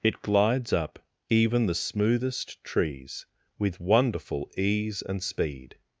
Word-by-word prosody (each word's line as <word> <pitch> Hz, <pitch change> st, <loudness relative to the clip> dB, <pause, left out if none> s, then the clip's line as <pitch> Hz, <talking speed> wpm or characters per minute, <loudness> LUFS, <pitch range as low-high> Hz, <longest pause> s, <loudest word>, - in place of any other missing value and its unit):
"It 110 Hz, -, +2 dB
glides 110 Hz, +5 st, +2 dB
up 80 Hz, -3 st, -1 dB, 0.3 s
even 115 Hz, +1 st, +4 dB
the 85 Hz, -4 st, 0 dB
smoothest 120 Hz, +7 st, -1 dB
trees 70 Hz, -3 st, -3 dB, 0.3 s
with 100 Hz, -3 st, -1 dB
wonderful 105 Hz, -, +1 dB
ease 105 Hz, +1 st, 0 dB
and 95 Hz, 0 st, -5 dB
speed. 65 Hz, -7 st, -4 dB
105 Hz, 120 wpm, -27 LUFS, 85-115 Hz, 0.3 s, even